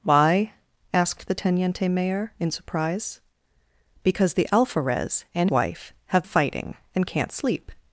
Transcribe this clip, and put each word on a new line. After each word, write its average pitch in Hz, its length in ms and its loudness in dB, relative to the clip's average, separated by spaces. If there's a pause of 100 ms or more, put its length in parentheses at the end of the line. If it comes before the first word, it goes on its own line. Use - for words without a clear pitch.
"Why?" 165 500 4 (400)
asked - 340 0
the 190 80 0
teniente 180 520 0
mayor 185 520 -2
in 165 120 -2
surprise. 165 680 -6 (840)
"Because 185 300 2
the - 180 0
alferez 160 760 0 (100)
and 175 140 2
wife 120 440 -2 (140)
have 180 160 2
fighting - 520 -2 (200)
and 180 100 2
can't - 260 -4
sleep." - 400 -4 (220)